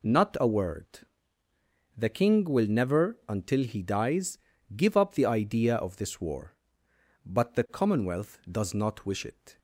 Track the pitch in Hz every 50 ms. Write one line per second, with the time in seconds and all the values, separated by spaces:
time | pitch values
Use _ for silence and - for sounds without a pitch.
0 | - 110 120 160 202 - - - 135 117 107 104 95 85 78 - - _ - -
1 | - _ _ _ _ _ _ _ _ _ _ _ _ _ _ _ _ _ _ 113
2 | 113 113 - - 185 208 214 214 196 165 143 123 110 104 107 117 123 127 143 156
3 | 170 202 233 _ _ - 107 98 87 - 135 135 131 113 - 101 92 92 101 101
4 | 110 127 156 190 185 - - _ _ _ _ _ _ _ 101 110 175 214 202 202
5 | 196 196 - - 131 107 117 107 107 104 - 113 113 117 120 110 - 92 92 -
6 | 104 - - - 90 80 71 65 - - _ _ _ _ _ _ _ _ _ _
7 | _ _ _ _ _ - 92 117 117 - _ 123 120 _ - - 190 208 196 139
8 | 98 90 87 90 104 - - _ _ 92 90 107 107 95 - 101 104 107 - -
9 | - 98 98 - - - _ _ _ - - _